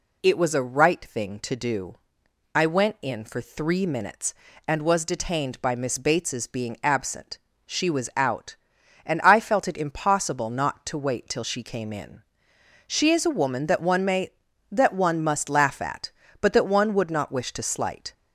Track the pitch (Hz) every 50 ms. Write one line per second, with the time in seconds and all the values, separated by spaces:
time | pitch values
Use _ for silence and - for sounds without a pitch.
0 | _ _ _ _ - 185 180 151 175 156 156 143 127 123 127 139 156 170 180 -
1 | - - - 117 104 92 101 104 - - 135 120 123 120 113 98 92 90 113 _
2 | _ _ _ _ _ _ _ _ _ _ _ 147 160 160 160 190 202 220 - _
3 | - 135 127 107 110 - - 123 117 - - - 151 160 175 185 196 175 143 120
4 | 101 98 - _ - - - _ _ - - - _ - 156 156 151 165 170 170
5 | 160 - 180 - - - 180 156 143 131 123 - - 127 123 120 127 123 - 131
6 | 127 147 156 175 - - - 120 - - - 127 123 117 117 _ - 147 143 131
7 | - - - 65 - _ - _ _ _ _ _ _ - - - 185 180 151 135
8 | 120 - _ - 139 123 107 - _ - - _ _ _ _ _ _ _ _ _
9 | _ - 160 165 - 180 202 226 220 - 220 190 - - - - 151 143 _ -
10 | - 202 196 196 - - 131 131 113 110 120 131 139 143 - _ _ - - 151
11 | 135 143 123 - - _ - 123 113 - - 131 113 - - 117 110 107 107 101
12 | 65 58 - - _ _ _ _ _ _ _ _ _ _ _ _ _ _ - -
13 | 294 311 330 330 - 349 294 196 143 131 127 123 151 156 180 - 160 180 185 190
14 | 190 196 185 185 185 - _ _ _ _ _ _ _ _ 208 208 269 - - 185
15 | 185 170 165 165 156 156 151 - - - 143 147 143 135 - - - 71 - -
16 | - - _ _ _ - _ _ - 202 - 233 - 190 196 202 208 220 202 196
17 | 185 165 160 151 139 - 135 131 120 - - - 113 - - - 120 92 69 -
18 | _ - _ _ _ _